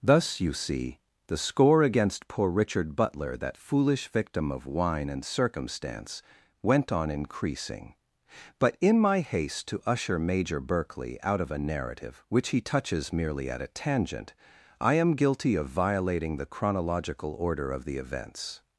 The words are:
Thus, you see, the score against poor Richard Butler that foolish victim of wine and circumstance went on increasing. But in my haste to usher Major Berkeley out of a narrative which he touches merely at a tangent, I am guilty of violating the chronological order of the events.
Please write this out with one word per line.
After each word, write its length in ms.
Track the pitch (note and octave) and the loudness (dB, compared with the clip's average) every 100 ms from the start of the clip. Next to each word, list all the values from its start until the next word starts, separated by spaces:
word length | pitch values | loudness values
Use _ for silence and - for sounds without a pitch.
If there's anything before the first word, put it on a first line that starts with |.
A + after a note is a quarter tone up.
Thus, 380 | B2 D3+ - - | 6 4 4 -2
you 100 | F2 | -2
see, 460 | D2 - C2+ B1 - _ _ - | -2 -4 -4 -4 -8 _ _ -6
the 100 | D#2+ | -4
score 460 | - - C3+ D#3+ | -2 6 6 8
against 440 | D3 A#2 G2+ - - | 6 4 2 0 -8
poor 220 | - F#2+ | 0 2
Richard 460 | F2+ G#2+ G2+ D#2 | 2 0 0 -2
Butler 420 | D2 A2+ C#2+ C#2+ B1 | 0 0 0 -6 -4
that 180 | C2 | -6
foolish 520 | - - C#3+ C#3 C3+ - | -8 -2 2 4 2 0
victim 440 | A2+ G#2 - D2+ | -2 -2 -2 -2
of 140 | C2 | -2
wine 460 | C2+ D2 F2 D#2 C#2+ | -4 0 0 0 -4
and 120 | C#2 | -6
circumstance 1000 | - - A#2+ - B1+ - C2+ A1 - - _ - _ _ | -6 0 0 -2 -8 -8 -8 -10 -12 -16 _ -20 _ _
went 280 | F#2+ C#3 C3+ | 2 2 2
on 200 | E2+ D#2 | 0 0
increasing. 800 | D2 D2 - E2+ C2 - G#1 G#1+ - _ _ _ - - _ | -2 -6 -4 -4 -4 -8 -10 -12 -20 _ _ _ -20 -20 _
But 200 | B2 - | 0 4
in 180 | F#3 A3+ | 4 6
my 200 | G#3 G3 | 6 2
haste 480 | D3+ F#2 D2 - - | 0 -2 -2 -6 -6
to 140 | G#2 | -4
usher 320 | - A#2+ - F2 | -2 -2 0 0
Major 420 | E2 F#2 F2+ D2+ | 2 0 0 -2
Berkeley 640 | C2+ F2 D2+ - B1 B1+ | 0 -2 -2 -8 -10 -4
out 200 | - G2+ | -2 0
of 120 | D#2+ | 0
a 60 | D2 | -2
narrative 680 | D2 D2+ B1 - A#1+ - _ | -2 -2 -6 -8 -12 -14 _
which 200 | A2+ - | 0 2
he 120 | B2+ | -2
touches 500 | - C#3+ - E2+ D2 | 0 -2 0 -4 -2
merely 380 | E2+ D#2+ C#2+ C2 | -2 -2 -2 -6
at 100 | B1+ | -6
a 80 | C2 | -8
tangent, 640 | - D3+ C3+ E2 A#1 G#1 _ - - _ _ | -6 -2 0 -2 -6 -12 _ -20 -20 _ _
I 140 | A2+ | 2
am 220 | D#3 E3+ C#3+ | 4 2 4
guilty 380 | C#3 C3+ C3 | 2 2 2
of 140 | F2+ C#2 | 0 0
violating 720 | D2 F#2 G2 F#2 F2 D#2+ D2 | 0 2 2 0 -2 -2 -4
the 80 | C#2 | -6
chronological 920 | - G#2 G2 E2+ F2 E2 D2 D2+ - | -2 -2 0 0 -2 -4 -6 -8 -4
order 320 | F2 D2 C2+ | -2 -2 -2
of 140 | C2+ | -4
the 140 | C2+ C2 | -4 -6
events. 640 | C2 C2 - - - - _ | -6 -8 -8 -12 -14 -14 _